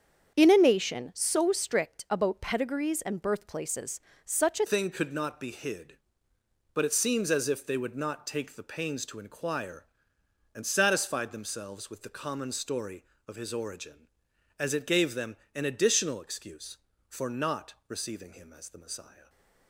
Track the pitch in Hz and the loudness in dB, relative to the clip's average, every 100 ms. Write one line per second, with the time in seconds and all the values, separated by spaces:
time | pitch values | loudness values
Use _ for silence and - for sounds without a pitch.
0 | _ _ _ - 320 403 311 190 - 123 | _ _ _ 8 10 12 10 6 0 -6
1 | 123 - - 311 339 392 - 214 156 - | -8 -2 0 2 2 0 0 0 0 -8
2 | - 208 196 - - 226 254 285 302 320 | -4 0 2 0 -4 -2 -2 -2 -2 -2
3 | - 196 196 208 - 156 156 - - - | -4 -4 -2 -2 -4 -8 -4 -6 -6 -10
4 | _ _ - - 311 - 415 202 190 - | _ _ -4 2 2 2 0 2 0 -2
5 | 147 147 151 - 127 - 147 95 78 - | -4 -2 -4 -6 -10 -8 -8 -8 -12 -20
6 | _ _ _ _ _ _ _ - 147 - | _ _ _ _ _ _ _ 0 2 2
7 | 240 233 175 151 127 131 - 135 123 123 | 2 2 4 2 2 -2 0 -2 -2 -4
8 | 151 143 - 147 131 - - - 160 139 | -4 -6 -6 -6 -6 -14 -12 -8 -6 -6
9 | - 110 101 - 170 151 98 82 _ _ | -8 -10 -14 -8 -4 -4 -4 -10 _ _
10 | _ _ _ _ _ - - - 202 185 | _ _ _ _ _ -10 -2 4 4 4
11 | - 131 117 113 104 113 101 98 - 107 | 0 -4 -4 -8 -8 -10 -10 -12 -12 -12
12 | - - 147 139 131 120 - 131 104 92 | -14 -10 -8 -6 -6 -6 -4 -4 -4 -10
13 | _ _ - 110 113 117 110 92 78 - | _ _ -16 -10 -6 -4 -6 -8 -14 -16
14 | _ _ _ _ _ - 143 147 143 175 | _ _ _ _ _ -4 -2 -2 2 4
15 | 165 123 113 107 _ 143 143 123 214 - | 4 0 -6 -10 _ -4 -4 4 4 4
16 | 170 113 82 - 101 78 - - _ _ | 2 -6 -8 -12 -12 -14 -16 -18 _ _
17 | _ - 127 123 151 127 - - _ 107 | _ -6 -4 -2 -2 -2 -6 -20 _ -8
18 | - 107 90 92 82 76 - - 82 - | -6 -8 -12 -18 -20 -18 -18 -18 -14 -14
19 | - - - _ _ _ | -14 -20 -20 _ _ _